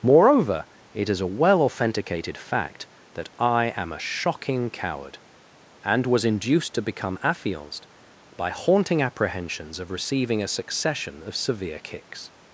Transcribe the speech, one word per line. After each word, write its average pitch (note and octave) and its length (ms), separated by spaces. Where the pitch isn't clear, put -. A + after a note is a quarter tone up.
Moreover, C#3+ 640
it G#2 160
is F#2+ 120
a F#2+ 60
well D#3+ 340
authenticated G#2+ 760
fact - 500
that E2 240
I A#2 400
am F2 140
a D#2 80
shocking B2+ 720
coward, C#2+ 480
and A#2+ 240
was A#2+ 180
induced A2+ 480
to A#2 80
become G2+ 400
affianced E2+ 640
by F2+ 140
haunting F3+ 520
apprehensions F#2 760
of F2 140
receiving A#2 500
a G2+ 60
succession - 760
of G2 120
severe F#2+ 480
kicks. - 480